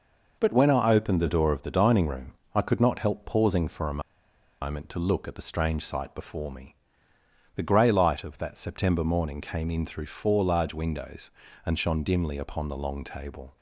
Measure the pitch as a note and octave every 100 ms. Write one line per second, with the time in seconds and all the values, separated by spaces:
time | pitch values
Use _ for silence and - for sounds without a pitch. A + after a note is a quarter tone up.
0 | _ _ _ _ A2+ A#2 C#3+ C3 A2+ A2
1 | - F2+ E2 E2 D#2 C#2+ D2+ F#2 G#2+ A2
2 | D#2+ C2 B1+ - _ G#2 - A2+ A#2+ -
3 | G#2+ - - A2 A2 F2+ D#2 - D2+ D2
4 | - _ _ _ _ _ C#2+ D2 - F2+
5 | F2 E2+ - - - - D#2+ D#2 - C#2
6 | C2+ - - D#2+ D2 C2+ C2 _ _ _
7 | _ _ _ _ _ - E2 G2+ A#2+ G2+
8 | F2 D2 D#2+ - D#2+ - - - F#2+ E2+
9 | D#2+ E2+ D#2+ C#2+ - E2 E2 E2 D#2+ -
10 | D2+ - G#2+ G#2 F#2 E2+ D#2+ D#2 E2 D2
11 | - - - _ - - - E2 F2 D#2+
12 | D2+ F2+ D#2+ C#2+ C#2+ D#2+ D2+ C#2 C#2+ C#2
13 | C#2 C#2 C#2 C#2+ C2 _